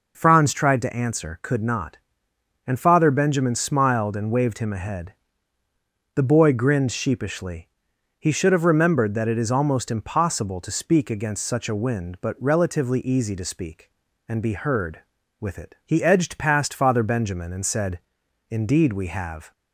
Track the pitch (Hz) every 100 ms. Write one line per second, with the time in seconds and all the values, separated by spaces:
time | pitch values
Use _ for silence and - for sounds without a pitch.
0 | _ - 165 160 147 - 143 131 127 120
1 | 120 - 78 82 - 120 113 113 78 -
2 | _ _ _ _ _ _ - 123 175 175
3 | 160 139 147 139 131 117 - 139 135 120
4 | 104 104 107 123 123 - 110 98 98 95
5 | 87 _ _ _ _ _ _ _ _ _
6 | _ - 131 151 156 123 127 143 131 -
7 | 139 127 101 - 92 82 - _ _ _
8 | _ _ 156 143 185 185 170 156 170 151
9 | 107 104 113 113 113 127 147 131 - 113
10 | - 151 165 - 101 92 - - - 165
11 | - 107 110 104 - 120 - 104 127 110
12 | 87 90 113 - 127 160 170 156 123 127
13 | 131 131 107 92 90 - 82 - _ _
14 | _ _ - 113 110 104 147 120 85 78
15 | _ _ _ _ 104 85 80 _ _ 156
16 | 156 190 165 - 151 147 135 - 135 123
17 | 110 117 107 90 87 92 95 113 98 90
18 | _ _ _ _ _ 113 107 147 151 98
19 | 92 92 85 80 - _ _